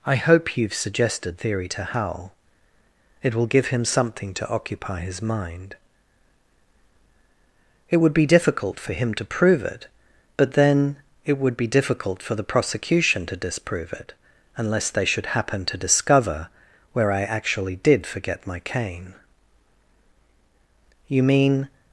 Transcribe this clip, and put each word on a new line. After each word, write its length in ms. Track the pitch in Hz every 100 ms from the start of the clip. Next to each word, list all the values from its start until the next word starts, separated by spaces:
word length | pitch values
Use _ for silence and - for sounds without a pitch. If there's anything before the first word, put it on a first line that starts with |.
I 120 | -
hope 420 | 135 160 165 165 -
you've 160 | 107
suggested 640 | - 104 104 113 - - 85
theory 300 | 117 98 90
to 140 | -
Howell. 480 | 92 123 98 82 92 _ _ _ _ _ _ _ _ _
It 120 | 135
will 120 | 113 117
give 220 | 135 120
him 160 | 123
something 480 | 113 - 120 - 101
to 140 | 92 104
occupy 520 | 110 - 104 - 90
his 200 | 90 90
mind. 560 | 110 113 87 85 95 - _ _ _ _ _ _ _ _ _ _ _ _ _ _ _ _ _ _ _ _ _
It 80 | 170
would 180 | 160
be 120 | 151 151
difficult 520 | 170 160 - 98 -
for 140 | -
him 220 | 104 120
to 100 | 104
prove 380 | 104 - 180 160
it, 240 | 92 - - _ _ _ _ -
but 160 | 135
then. 440 | 143 143 143 143 143 _ _ -
It 120 | 139
would 180 | 131 117
be 100 | 117
difficult 540 | 135 - 123 101 92
for 140 | -
the 100 | 107
prosecution 800 | 98 127 - 110 - 170 165 -
to 120 | 85 92
disprove 580 | 92 - - 92 80
it 180 | - - - _ _ _ -
unless 320 | 110 107 -
they 160 | - 95
should 180 | -
happen 400 | - 117 - 101
to 140 | 90 92
discover 720 | 90 - - 139 107 76 80 _ _ _ _
where 180 | 123 104
I 120 | 98
actually 540 | 101 110 - - 95 95
did 300 | 151 123 -
forget 400 | 101 92 85 -
my 140 | 87
cane." 540 | - 127 107 87 92 92 _ _ _ _ _ _ _ _ _ _ _ _ _ _ _ _ _ _ _
"You 140 | 135
mean 480 | 131 139 139 135 135 _ _